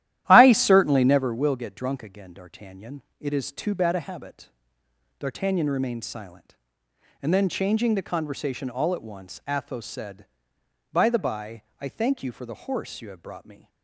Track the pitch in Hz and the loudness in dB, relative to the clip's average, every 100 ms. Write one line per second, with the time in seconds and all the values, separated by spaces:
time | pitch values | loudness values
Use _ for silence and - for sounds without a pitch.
0 | _ _ - 190 262 233 - 196 156 139 | _ _ 8 10 10 8 6 6 6 4
1 | 127 139 131 113 147 127 113 95 127 135 | 6 4 2 -2 -2 -2 -8 -6 -6 -6
2 | 104 98 92 87 90 - 98 95 113 139 | -10 -16 -16 -16 -18 -18 -16 -14 -14 -14
3 | _ _ 147 143 123 - - 185 170 175 | _ _ -4 -4 -4 -6 -4 0 0 0
4 | 147 170 95 - - _ _ _ _ _ | -6 -12 -14 -18 -20 _ _ _ _ _
5 | _ _ 139 - 196 190 147 139 131 117 | _ _ -8 -4 -2 0 0 0 -2 -6
6 | - 117 95 90 _ _ _ _ _ _ | -10 -12 -14 -18 _ _ _ _ _ _
7 | _ _ 143 185 196 - 190 214 233 208 | _ _ 0 2 0 0 0 2 0 -2
8 | - 170 151 139 143 127 131 120 160 180 | -2 -4 -4 -6 -6 -6 -8 -2 -2 -2
9 | 110 98 92 - - 143 - 123 - - | -8 -14 -14 -14 -6 -6 -6 -10 -10 -10
10 | 104 95 - _ _ _ _ _ _ 160 | -12 -14 -20 _ _ _ _ _ _ 0
11 | 220 226 143 107 107 113 _ _ 139 - | 2 2 -2 -4 -8 -12 _ _ -12 -4
12 | 233 269 131 - 120 110 - 247 113 - | -2 -2 -4 -8 -12 -10 -6 -6 -6 -12
13 | 107 92 - 92 110 101 - _ | -14 -14 -14 -14 -16 -20 -20 _